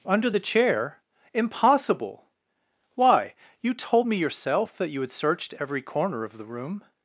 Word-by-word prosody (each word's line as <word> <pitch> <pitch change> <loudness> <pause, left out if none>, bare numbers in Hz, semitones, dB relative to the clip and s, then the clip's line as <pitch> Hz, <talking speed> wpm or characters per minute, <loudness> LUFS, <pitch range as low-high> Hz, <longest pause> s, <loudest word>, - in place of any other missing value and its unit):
"Under 210 +6 +2
the 205 -2 +1
chair? 230 +5 +1 0.3
Impossible! 235 +4 +2 0.7
Why, 255 0 +5 0.3
you 250 +1 -1
told 235 -1 +2
me 220 -2 0
yourself 195 +6 -1
that 185 -5 -3
you 140 -2 -6
had 130 - -5
searched 155 +3 -1
every 140 -2 -4
corner 150 - -3
of 110 +1 -15
the 110 -1 -14
room? 130 - -9
195 Hz, 155 wpm, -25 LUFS, 140-230 Hz, 0.7 s, Why